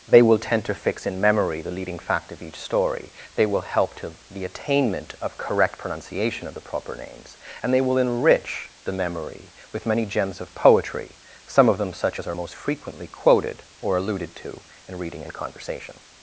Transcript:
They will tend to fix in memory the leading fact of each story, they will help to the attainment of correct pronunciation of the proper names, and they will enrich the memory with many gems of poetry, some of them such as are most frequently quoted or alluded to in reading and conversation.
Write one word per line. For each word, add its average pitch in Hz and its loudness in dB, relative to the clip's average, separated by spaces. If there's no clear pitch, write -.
They 120 10
will 113 6
tend 110 -2
to 104 -2
fix - -4
in 95 -2
memory 98 2
the 87 -6
leading 90 -6
fact - -4
of - -14
each 82 -12
story, 92 -2
they 110 4
will 101 0
help 98 -2
to 85 -10
the 95 -8
attainment 101 -2
of 107 -6
correct 101 0
pronunciation 90 -4
of 78 -10
the - -10
proper - -8
names, 58 -14
and 123 0
they 131 4
will 127 2
enrich 127 2
the 95 -2
memory 87 -6
with - -8
many 113 0
gems 98 -2
of 92 -10
poetry, 92 4
some 127 6
of 98 2
them 95 -2
such - -2
as 90 -8
are 85 -4
most 85 -8
frequently 90 -6
quoted 98 2
or 98 0
alluded 92 -2
to - -12
in 95 -10
reading 85 -6
and 80 -12
conversation. - -10